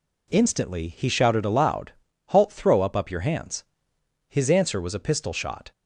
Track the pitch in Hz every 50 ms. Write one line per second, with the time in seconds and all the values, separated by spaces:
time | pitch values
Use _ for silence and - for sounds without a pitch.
0 | _ _ _ _ _ _ - 190 240 226 - - 120 - 92 87 82 82 - -
1 | - 127 - - 123 117 113 110 98 104 104 131 151 117 - - - - _ _
2 | _ _ _ _ _ _ - 190 208 - - - - 202 139 98 92 98 - 101
3 | 95 - 90 85 90 143 165 - - - - - _ _ _ _ _ _ _ _
4 | _ _ _ _ _ _ _ 143 135 123 165 190 185 - - 98 87 90 101 95
5 | _ - 151 - - 90 80 - - 73 - - - - _ _ _